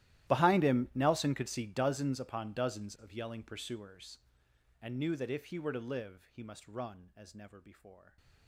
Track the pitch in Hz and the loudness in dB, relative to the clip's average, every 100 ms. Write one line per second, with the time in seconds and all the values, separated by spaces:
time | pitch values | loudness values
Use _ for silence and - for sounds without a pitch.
0 | _ - _ 131 175 196 151 123 127 131 | _ -20 _ 6 8 8 6 6 2 4
1 | 143 165 147 135 120 - 110 98 131 151 | 4 4 2 0 -2 -4 -4 2 2 2
2 | 143 127 123 113 107 104 127 104 104 - | -2 -2 -4 -6 -4 -2 -2 -2 -10 -12
3 | 107 107 113 117 104 107 - 117 101 92 | -12 -8 -6 -8 -10 -12 -8 -8 -10 -16
4 | - - _ _ _ _ _ _ 113 123 | -18 -18 _ _ _ _ _ _ -8 -4
5 | 156 156 120 147 - 175 151 127 117 135 | -2 -2 -2 -4 -6 -6 -4 -4 -4 -6
6 | 104 92 _ - 110 104 - 110 117 95 | -6 -14 _ -14 -14 -14 -12 -8 -8 -10
7 | 90 107 104 104 104 98 98 92 101 92 | -20 -20 -18 -16 -18 -18 -20 -20 -20 -20
8 | 90 _ _ _ | -20 _ _ _